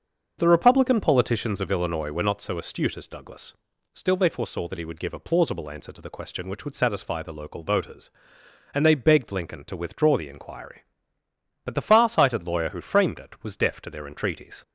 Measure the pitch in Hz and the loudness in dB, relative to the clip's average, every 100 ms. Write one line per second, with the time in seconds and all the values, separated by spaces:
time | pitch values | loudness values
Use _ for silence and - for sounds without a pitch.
0 | _ _ _ - 170 170 240 262 262 240 | _ _ _ 0 4 6 6 6 4 2
1 | - 131 - 113 117 95 92 95 87 80 | 4 4 4 0 0 -2 0 2 2 0
2 | 76 78 104 101 - 87 - - 139 - | -2 0 0 -2 -4 -4 -4 -2 -2 -4
3 | - 76 - - - _ _ _ _ - | -12 -14 -14 -12 -12 _ _ _ _ -6
4 | - 185 180 - 110 - 87 85 80 82 | -2 2 0 0 -4 -2 -4 -6 -6 -6
5 | 87 80 - 175 170 82 76 76 - - | -6 -8 0 2 2 0 -6 -10 -12 -12
6 | - - 82 - 90 95 - - 123 101 | -12 -10 -8 -8 -6 -6 -6 0 0 0
7 | - 82 80 76 76 85 82 101 - - | -4 -6 -6 -10 -10 -8 0 0 -2 -12
8 | - _ _ _ - _ _ 147 156 151 | -14 _ _ _ -20 _ _ 2 4 4
9 | 135 156 123 95 85 76 - 87 85 - | 4 4 2 -6 -6 -10 -10 -6 -6 2
10 | 156 123 73 71 - - - - _ _ | 2 2 -2 -12 -14 -14 -14 -18 _ _
11 | _ _ _ _ _ _ - 123 - 220 | _ _ _ _ _ _ -6 -6 6 6
12 | 233 - 135 110 85 85 80 90 - 202 | 6 4 2 2 -2 -2 -2 -4 0 0
13 | 185 76 67 - 107 - 92 - - 78 | 2 -4 -14 -10 -8 0 0 -2 -12 -10
14 | 73 73 101 82 - - _ | -10 -4 -4 -4 -12 -14 _